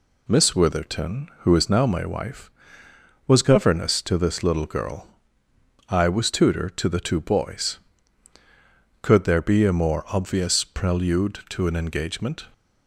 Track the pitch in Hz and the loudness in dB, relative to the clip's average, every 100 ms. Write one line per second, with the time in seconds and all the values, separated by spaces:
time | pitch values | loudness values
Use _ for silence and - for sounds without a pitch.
0 | _ _ - 120 - 95 80 78 - - | _ _ 0 0 2 2 2 0 -8 -8
1 | 78 120 147 - - 85 - 101 131 87 | -8 -8 -12 -2 4 4 4 0 0 -2
2 | 87 87 - - - _ - - - - | -6 -8 -10 -14 -20 _ -20 -20 -20 -20
3 | _ _ - 131 - 131 - 85 - - | _ _ 2 4 6 4 4 0 -2 -6
4 | - 87 85 - 90 78 76 - 50 - | -2 0 0 0 -2 0 -4 -6 -6 -10
5 | - _ _ _ _ _ _ _ _ 90 | -16 _ _ _ _ _ _ _ _ 2
6 | 87 98 117 - 151 80 85 - 92 85 | 2 0 -4 2 2 2 -6 -4 -2 -2
7 | - 85 - 101 - 92 - - _ _ | -2 -4 0 -2 -2 -8 -8 -8 _ _
8 | _ _ _ - _ _ _ _ _ _ | _ _ _ -20 _ _ _ _ _ _
9 | - 104 90 85 80 104 104 87 82 78 | 4 4 4 0 2 2 4 2 0 -2
10 | - 101 92 95 87 - - - 92 90 | -4 -6 -2 -4 -2 -2 -4 -4 -2 0
11 | 90 87 101 - - - 90 82 82 71 | 0 0 -2 -6 -12 -4 -2 -2 -4 -6
12 | 80 - 117 160 - _ _ _ | -8 -6 -8 -8 -14 _ _ _